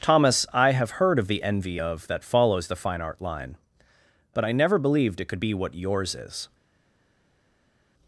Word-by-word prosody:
Thomas, 150 -6 +5
I 130 +2 +6
have 120 -4 -1
heard 185 -6 +2
of 105 -5 +1
the 105 -1 -2
envy 95 -4 -3
of 80 -1 -5
that - - -5
follows 110 -8 +3
the 90 - -5
Fine 90 -2 -5
Art 80 -1 -9
line, 65 +1 -9 0.7
but 115 - -1
I 110 - -1
never 160 - +4
believed 140 - +1
it - - -6
could 90 - -7
be 110 +1 -2
what 95 0 -5
yours 95 +2 -3
is. - - -10
105 Hz, 180 wpm, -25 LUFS, 90-130 Hz, 0.7 s, I